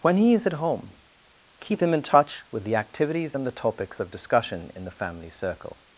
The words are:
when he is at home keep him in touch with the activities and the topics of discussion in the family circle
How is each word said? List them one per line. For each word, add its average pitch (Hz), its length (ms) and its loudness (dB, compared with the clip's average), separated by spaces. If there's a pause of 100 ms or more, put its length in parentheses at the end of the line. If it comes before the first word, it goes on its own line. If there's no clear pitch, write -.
when 175 160 6
he 226 160 6
is 226 140 2
at 175 60 2
home 151 360 -4 (680)
keep - 220 -4
him 170 120 2
in 156 80 0
touch - 500 4
with 110 120 -6
the 107 120 0
activities 151 640 -2
and 135 100 -2
the 127 60 -2
topics - 480 -4
of 95 100 -4
discussion 98 680 -2
in 92 100 -10
the 87 60 -10
family 85 380 -10
circle - 480 -8 (200)